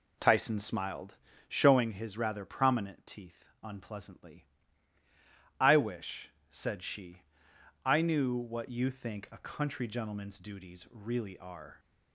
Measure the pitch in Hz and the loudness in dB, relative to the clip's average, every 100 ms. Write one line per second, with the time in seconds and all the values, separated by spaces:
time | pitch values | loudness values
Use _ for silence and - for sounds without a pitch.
0 | _ _ - 110 - 107 - 104 95 78 | _ _ 4 4 2 -2 -2 -4 -4 -6
1 | 98 - _ - _ - 143 131 117 98 | -10 -16 _ -20 _ 6 8 8 4 -4
2 | 110 101 110 101 95 - 135 123 98 90 | -6 -2 -2 -2 -8 2 4 4 -2 -8
3 | - - 87 - - _ 107 101 - 104 | -14 -12 -14 -18 -20 _ -10 -10 -8 -10
4 | 101 90 87 78 _ _ _ _ _ _ | -10 -14 -18 -20 _ _ _ _ _ _
5 | _ _ _ - _ _ 135 151 110 90 | _ _ _ -20 _ _ 6 6 4 -6
6 | - - - _ _ - 123 101 - - | -10 -12 -16 _ _ -6 -4 -4 -8 -10
7 | 90 92 _ _ _ - - _ 131 151 | -12 -16 _ _ _ -20 -20 _ 2 4
8 | 170 156 131 123 120 117 117 120 127 131 | 4 4 2 0 -2 -6 -4 0 0 0
9 | 120 104 - 98 - - 147 - 117 117 | -6 -6 -10 -14 -12 -4 -4 -2 -4 -4
10 | 110 104 98 - 107 98 90 90 - 107 | -4 -6 -8 -10 -10 -10 -12 -16 -16 -12
11 | 104 120 104 92 92 85 73 - _ _ | -2 -2 -2 -8 -12 -12 -14 -18 _ _
12 | _ | _